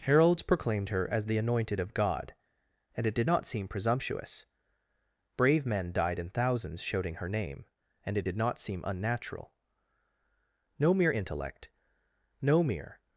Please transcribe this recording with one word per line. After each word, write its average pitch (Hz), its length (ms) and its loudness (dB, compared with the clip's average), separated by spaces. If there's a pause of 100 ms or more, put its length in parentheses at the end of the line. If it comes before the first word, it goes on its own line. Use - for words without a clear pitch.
Heralds 160 400 6
proclaimed 107 480 0
her 92 200 0
as 107 180 0
the 110 100 0
anointed 113 420 0
of 90 140 -4
God, 92 400 -2 (640)
and 113 100 -2
it 110 80 2
did 120 160 2
not 170 180 2
seem 98 220 -4
presumptuous. - 800 -2 (880)
Brave 139 300 4
men 95 240 -2
died 87 300 0
in 85 100 -6
thousands 120 500 -2
shouting 87 360 -2
her 87 120 -6
name, 95 360 -4 (420)
and 101 100 -2
it 92 80 0
did 90 140 -2
not 113 240 -2
seem 92 260 -6
unnatural. 104 680 -4 (1200)
No 160 160 4
mere 175 180 4
intellect, 80 600 -4 (720)
no 151 220 4
mere 101 360 -4 (180)